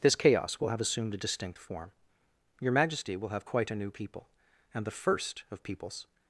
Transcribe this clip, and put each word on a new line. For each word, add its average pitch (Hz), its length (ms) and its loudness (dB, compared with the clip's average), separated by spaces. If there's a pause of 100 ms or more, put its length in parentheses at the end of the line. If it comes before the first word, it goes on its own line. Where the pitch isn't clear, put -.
This 139 140 6
chaos - 440 4
will 113 100 0
have 113 120 -2
assumed 110 320 -2
a 101 40 -6
distinct 92 420 -6
form. 87 340 -10 (680)
Your 127 100 2
Majesty 143 460 2
will 101 120 -6
have 101 160 -4
quite 117 280 0
a 113 60 -4
new 101 140 -4
people, - 380 -14 (460)
and 110 100 -4
the 104 120 -6
first - 540 -2
of 101 120 -12
peoples." - 440 -10 (240)